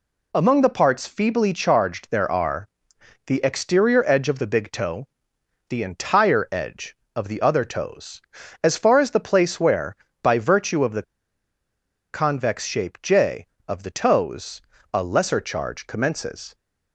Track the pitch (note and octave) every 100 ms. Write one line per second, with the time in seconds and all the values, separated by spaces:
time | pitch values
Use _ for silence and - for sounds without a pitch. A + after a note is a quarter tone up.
0 | _ _ _ E3+ F#3 C#4+ C4 - D3 B2+
1 | - - G#3+ A#3 G#3 F3+ - B2+ F#2+ F2
2 | - A2 F#2 F2+ D#2+ D2 G#2 _ _ _
3 | _ _ - C3+ C3+ - - F3+ A3+ B3
4 | - C#3 C3+ C3+ A2+ A2+ G#2 - F#2 F2
5 | C#3 _ _ _ _ _ _ A#2+ F#2+ F2+
6 | - G3 G#3+ A#2 - F#2 C2 - - _
7 | _ - G2+ G#2+ B2+ D3+ A#2 - - -
8 | - - _ - - - E3 - A3 C4
9 | C4+ G#3 - G3 F3 - E3+ F#2+ D2+ -
10 | _ _ B2 A#2+ A2+ G3 - E3 B2 G#2+
11 | - _ _ _ _ _ _ _ _ _
12 | _ - D3+ C#3+ A#2+ G#2 - A#2+ F2+ -
13 | - F#3+ G#2 B1 - _ - F#2+ G2 -
14 | B3 D3 D#2+ A#1+ - - _ _ _ G2+
15 | F2+ A#2+ F#3 B2 - - B1+ B1 - A2
16 | C3+ D#3+ - - - _ _ _ _